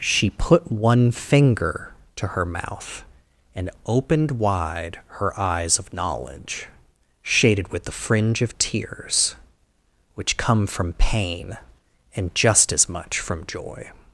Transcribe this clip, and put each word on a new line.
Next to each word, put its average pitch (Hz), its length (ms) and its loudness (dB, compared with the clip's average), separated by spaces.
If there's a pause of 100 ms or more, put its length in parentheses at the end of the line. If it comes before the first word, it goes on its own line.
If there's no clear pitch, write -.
She - 280 0
put - 400 2
one 117 400 4
finger 127 800 2 (240)
to 98 140 -4
her 92 140 -2
mouth, - 600 -8 (520)
and 90 140 -4 (160)
opened 147 460 2
wide 87 680 -2 (220)
her 98 200 -2
eyes 85 380 0
of - 160 -8
knowledge 71 760 -8 (540)
shaded 98 480 2
with - 140 -6
the - 80 -6
fringe 110 480 0
of - 180 -2
tears, - 760 -4 (760)
which - 240 -4
come 110 280 2
from 87 280 -4
pain, 90 640 2 (580)
and 92 180 -4
just - 380 4
as - 160 2
much 85 320 -8
from 82 260 -6
joy. - 440 -12 (240)